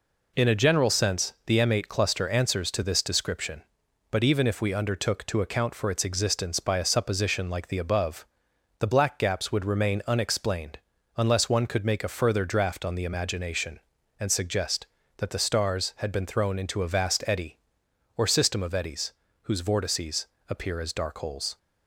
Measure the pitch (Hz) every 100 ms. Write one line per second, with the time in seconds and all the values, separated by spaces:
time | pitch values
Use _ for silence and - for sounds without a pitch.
0 | _ _ _ - 120 104 139 165 120 -
1 | 107 92 - - - 113 117 107 - -
2 | 101 - 90 117 127 98 85 - 95 87
3 | - - - 90 - 78 _ _ _ _
4 | _ 110 123 143 123 - 107 95 104 95
5 | - 101 - 110 95 127 117 - 107 92
6 | 98 90 101 - 90 87 - 92 87 123
7 | - 98 101 - 92 90 - 95 82 107
8 | 85 - - _ _ _ _ _ 110 131
9 | 143 - 101 92 - 107 95 101 104 101
10 | - 120 104 - 110 87 76 - _ _
11 | _ - 113 113 - 117 120 113 104 107
12 | 90 - 120 104 92 110 98 - 92 90
13 | 87 90 90 90 87 82 82 78 _ _
14 | _ _ 101 - 87 101 85 - - _
15 | _ - 101 98 - 113 101 92 - -
16 | 104 95 92 - 101 95 95 104 87 95
17 | 92 - - 98 80 _ _ _ _ _
18 | _ - 107 - - 113 87 92 82 76
19 | - _ _ _ - 98 92 104 90 -
20 | 80 - - _ - - 98 85 82 -
21 | 78 - 80 71 - - _ _